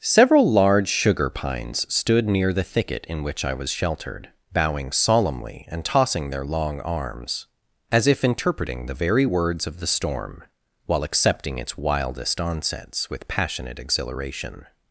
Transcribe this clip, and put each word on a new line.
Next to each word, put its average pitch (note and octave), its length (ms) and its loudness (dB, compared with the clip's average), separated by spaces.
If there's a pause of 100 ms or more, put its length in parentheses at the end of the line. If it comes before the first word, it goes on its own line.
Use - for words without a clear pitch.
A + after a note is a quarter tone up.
Several B3+ 480 6
large G2 360 6
Sugar E2 420 2
Pines A#1+ 580 -4
stood A#2 400 2
near F#2+ 260 2
the F#2 100 0
thicket - 440 -4
in D#2+ 140 -4
which C#2+ 240 -4
I C2+ 80 0
was C2 160 -6
sheltered, - 600 -4 (240)
bowing D2 400 0
solemnly D2 760 0
and E2 160 -6
tossing E2+ 460 0
their C#2 160 -4
long D2+ 360 -2
arms B1 680 -6 (420)
as A#2 160 4
if C#3 180 4
interpreting F2 600 -2
the C2+ 80 -6
very F#2 320 2
words E2+ 420 0
of E2+ 140 -10
the E2+ 60 -6
storm A1+ 580 -4 (400)
while D#2 180 0
accepting - 540 0
its - 220 -8
wildest C#2 600 -2
onsets - 680 -6
with - 180 -8
passionate - 520 -6
exhilaration. C2 880 -6 (240)